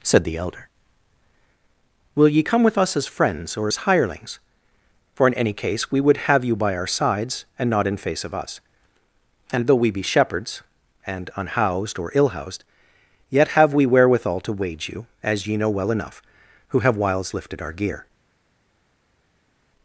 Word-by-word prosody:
Said -, -, +5 dB
the 80 Hz, 0 st, -5 dB
Elder: 85 Hz, 0 st, -9 dB, 1.5 s
"Will 150 Hz, +1 st, +7 dB
ye 155 Hz, +1 st, +4 dB
come 235 Hz, +9 st, +2 dB
with 220 Hz, -2 st, +3 dB
us 190 Hz, -2 st, +2 dB
as 140 Hz, -2 st, -1 dB
friends -, -, -2 dB
or 105 Hz, 0 st, -2 dB
as 105 Hz, -, 0 dB
hirelings? -, -, 0 dB, 0.7 s
for 130 Hz, -, +3 dB
in 125 Hz, -, +4 dB
any 120 Hz, -4 st, -1 dB
case 105 Hz, +1 st, -4 dB
we 135 Hz, -, +1 dB
would 145 Hz, +1 st, +3 dB
have 140 Hz, -3 st, +5 dB
you 115 Hz, -2 st, 0 dB
by 100 Hz, -3 st, -1 dB
our 90 Hz, +1 st, -4 dB
sides, 110 Hz, +6 st, -1 dB
and 120 Hz, -3 st, -1 dB
not 100 Hz, -2 st, +1 dB
in 100 Hz, 0 st, -3 dB
face -, -, -5 dB
of -, -, -9 dB
us; -, -, -8 dB, 0.9 s
and 125 Hz, -2 st, -1 dB
though 140 Hz, -, +6 dB
we 120 Hz, -3 st, +3 dB
be 100 Hz, -2 st, -6 dB
shepherds, -, -, 0 dB, 0.5 s
and 95 Hz, -2 st, -8 dB
unhoused, 100 Hz, +1 st, -2 dB
or 85 Hz, -2 st, -7 dB
ill 140 Hz, 0 st, +5 dB
housed, -, -, -10 dB, 0.6 s
yet 150 Hz, +3 st, +4 dB
have 155 Hz, -2 st, +5 dB
we 145 Hz, -2 st, +4 dB
wherewithal 125 Hz, -8 st, +4 dB
to 110 Hz, -, -6 dB
wage 90 Hz, -6 st, -5 dB
you, 115 Hz, +1 st, -12 dB, 0.2 s
as 105 Hz, -2 st, -2 dB
ye 105 Hz, 0 st, -2 dB
know 110 Hz, 0 st, 0 dB
well 100 Hz, 0 st, -2 dB
enough, 110 Hz, -3 st, -4 dB, 0.5 s
who -, -, +1 dB
have 125 Hz, -5 st, +2 dB
whiles 95 Hz, -2 st, -1 dB
lifted -, -, -9 dB
our 75 Hz, -, -7 dB
gear." 100 Hz, +2 st, -6 dB
110 Hz, 175 wpm, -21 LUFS, 100-130 Hz, 1.5 s, Will